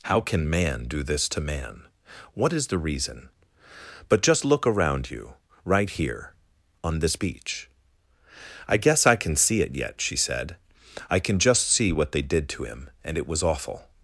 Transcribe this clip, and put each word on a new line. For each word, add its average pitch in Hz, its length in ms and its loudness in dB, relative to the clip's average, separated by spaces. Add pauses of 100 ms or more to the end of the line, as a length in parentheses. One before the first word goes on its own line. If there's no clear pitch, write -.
How 98 180 2
can 80 280 0
man 78 360 0
do 71 180 -4
this 73 260 -2
to - 120 -4
man? 69 420 -8 (500)
What 160 200 0
is 151 140 -2
the 95 100 -2
reason?' 71 520 -4 (800)
But 107 140 6
just 160 200 4
look 143 220 2
around 78 460 2
you, 53 240 -14 (280)
right 98 260 2
here. - 440 -6 (500)
On 82 160 -2
this 80 160 0
beach." - 560 -6 (960)
"I 107 100 4
guess 151 280 4
I 120 100 8
can 80 200 -2
see 110 260 2
it 65 140 -2
yet," 60 240 -6
she - 160 -4
said. - 400 -4 (540)
"I 92 100 2
can 95 180 0
just 120 320 4
see 98 220 2
what 76 200 2
they 76 100 0
did 73 280 0
to - 140 -10
him, 60 260 -12 (140)
and 80 140 -4
it 78 100 -4
was 80 160 -2
awful." - 460 -2 (140)